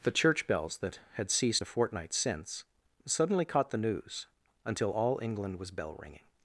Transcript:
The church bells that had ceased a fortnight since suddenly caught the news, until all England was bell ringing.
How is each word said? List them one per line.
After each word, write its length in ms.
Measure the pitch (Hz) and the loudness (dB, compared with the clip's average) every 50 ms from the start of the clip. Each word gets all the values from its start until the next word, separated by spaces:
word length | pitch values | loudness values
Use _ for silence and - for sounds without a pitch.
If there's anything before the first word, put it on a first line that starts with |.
| - | 0
The 80 | 123 | 2
church 360 | - - - 160 156 - - | 2 6 4 6 4 4 2
bells 300 | - 104 82 78 78 - | 0 0 0 0 -4 -6
that 220 | - - 92 - - - - - | -4 -6 -6 -6 -8 -20 -10 -6
had 160 | - 104 92 | -6 -2 0
ceased 360 | - - 131 120 107 - | 2 2 2 2 2 0
a 40 | 95 | -2
fortnight 480 | - - 117 120 101 - 90 80 82 - | -2 0 0 0 0 0 -8 -6 -4 -4
since 520 | - - 127 95 78 78 - - - - _ _ _ _ _ _ _ _ | -2 0 0 -2 -2 -6 -10 -12 -12 -14 _ _ _ _ _ _ _ _
suddenly 400 | 131 - - 160 175 202 185 165 | -4 2 2 4 4 4 2 2
caught 240 | - - 143 135 - | 4 2 2 2 2
the 80 | - 110 | 0 0
news, 480 | 110 113 104 78 - - - - - _ _ _ _ _ _ _ _ | 2 0 0 -2 -4 -8 -12 -12 -14 _ _ _ _ _ _ _ _
until 260 | 117 107 - 117 101 | -4 -2 0 0 0
all 260 | - 110 113 123 131 - | 2 2 2 2 0 0
England 360 | 117 113 110 104 101 98 95 87 | -2 -4 -2 -2 -4 -4 -4 -6
was 120 | 95 92 | -8 -8
bell 260 | 95 - 78 78 78 - | -6 -8 -6 -6 -8 -10
ringing. 280 | - 73 71 - _ _ _ _ | -14 -16 -18 -20 _ _ _ _